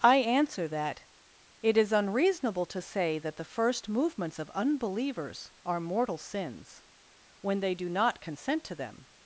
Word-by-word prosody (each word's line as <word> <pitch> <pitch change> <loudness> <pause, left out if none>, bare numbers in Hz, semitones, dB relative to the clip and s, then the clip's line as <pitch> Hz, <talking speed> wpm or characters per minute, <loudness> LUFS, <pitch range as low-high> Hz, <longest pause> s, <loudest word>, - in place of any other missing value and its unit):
I 245 +3 +11
answer 255 - +3
that, 150 -1 -4 0.6
It 225 -1 +4
is 220 -1 +6
unreasonable 220 - +3
to 185 +1 -6
say 175 -4 -1
that 155 0 -6
the 165 - -7
first 235 +7 0
movements 215 - -1
of 155 - -6
unbelievers 245 +2 -2
are 175 -1 -1
mortal 180 +3 0
sins, 195 +5 -8 0.6
when 200 0 0
they 190 -2 0
do 180 0 -5
not 210 +7 +2
consent 265 - -3
to - - -8
them. - - -10
200 Hz, 155 wpm, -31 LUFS, 175-245 Hz, 0.6 s, I